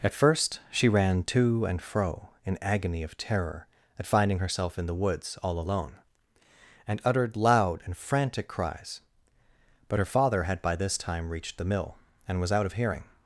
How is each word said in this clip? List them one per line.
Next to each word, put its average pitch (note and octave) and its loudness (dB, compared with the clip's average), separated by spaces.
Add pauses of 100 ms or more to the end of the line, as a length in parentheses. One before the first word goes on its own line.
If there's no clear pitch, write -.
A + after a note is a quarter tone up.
At G2+ 2
first - 2 (120)
she - 2
ran F#2+ 4
to A#2 2
and F2+ -2
fro - -4 (160)
in F#2+ -2
agony F#2 -2
of D#2 -10
terror E2+ -4 (320)
at - -8
finding G2+ 4
herself F2+ -2
in E2+ -4
the E2+ -4
woods F2+ -2
all F2 -2
alone, F2+ -4 (920)
and G#2 -4
uttered B2 2
loud G#2+ 4
and F2+ -8
frantic - -2
cries, - -6 (880)
but G#2 2
her G2+ 2
father B2 2
had F2+ -2
by E2+ 0
this G2 -2
time E2 -4
reached - -8
the F2 -6
mill G2 -2 (320)
and F#2 -2
was F2+ 0
out G#2 2
of F2+ -6
hearing. G#2+ -2 (200)